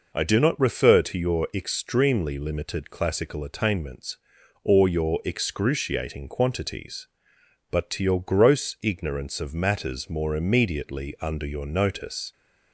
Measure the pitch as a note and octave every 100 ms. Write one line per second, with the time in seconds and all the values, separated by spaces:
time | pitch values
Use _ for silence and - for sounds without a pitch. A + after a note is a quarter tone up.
0 | _ - D#2+ A2 D#3 - B2+ - B2+ G2
1 | - F#2 F2 E2+ D#2+ G2 - - - A#2+
2 | C#3 A#2+ D2+ C#2 D2 D2+ D2+ E2 D2+ -
3 | E2+ - D#2+ D#2 C#2+ - A2 G2 C#2+ B1
4 | - - _ _ _ _ - G2 F#2+ E2+
5 | D#2+ E2 F2 - - - G#2 D3 - C2+
6 | B1 C#2+ C#2 - B2+ - - - - -
7 | - _ _ _ _ _ _ F2 - -
8 | F#2+ F#2 F#2 F#2+ A#2+ D3 - - A2 F2+
9 | D#2+ C#2+ C#2 - D2+ D#2 F#2+ G2+ C#2 B1+
10 | - D#2 D#2 D#2 F2 B2 A2 D2 - C#2
11 | C#2 - D#2 D#2 C#2+ C#2+ C#2+ E2+ G2+ -
12 | - - - _ _ _ _